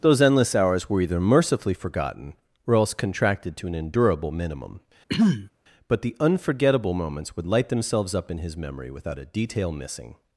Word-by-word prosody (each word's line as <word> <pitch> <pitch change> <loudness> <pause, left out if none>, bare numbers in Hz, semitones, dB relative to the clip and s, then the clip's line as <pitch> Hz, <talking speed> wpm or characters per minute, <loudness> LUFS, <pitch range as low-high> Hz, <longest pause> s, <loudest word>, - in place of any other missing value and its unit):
Those 150 -4 +6
endless 135 -4 +6
hours 90 -1 +2
were 100 -3 +1
either 90 -1 -1
mercifully 115 - +3
forgotten 70 -6 -7 0.3
or 120 - +2
else 110 -1 +4
contracted 100 -4 -1
to - - -8
an 85 - -6
endurable 80 -1 +1
minimum; 80 -5 -8 1.1
but - - +1
the 120 - -4
unforgettable 140 - +2
moments 75 -4 -6
would 85 0 -7
light 115 +4 +2
themselves 115 -5 -1
up 90 -1 -4
in 85 - -6
his 85 -1 -9
memory 70 -5 -10
without 70 0 -10
a 70 - -13
detail 105 - -4
missing. 75 - -11
95 Hz, 170 wpm, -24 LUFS, 80-115 Hz, 1.1 s, Those